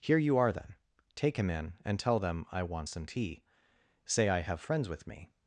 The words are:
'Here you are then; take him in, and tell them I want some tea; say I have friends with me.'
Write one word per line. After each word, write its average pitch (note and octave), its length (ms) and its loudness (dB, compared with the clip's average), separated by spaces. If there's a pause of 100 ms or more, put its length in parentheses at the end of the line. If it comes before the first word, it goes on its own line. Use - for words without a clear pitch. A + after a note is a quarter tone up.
'Here D#3 140 6
you D3 200 4
are B2 140 6
then; - 220 -8 (400)
take D3 240 0
him G2 140 2
in, D#2+ 240 -4 (100)
and G2+ 160 -2
tell A#2 200 2
them E2+ 300 -2
I F#2 120 -4
want E2 260 -6
some D#2 220 -10
tea; G2+ 340 -6 (640)
say A2 240 2
I F2+ 120 4
have E2+ 200 -4
friends D3+ 260 -2
with D#2+ 200 -8
me.' - 240 -16 (160)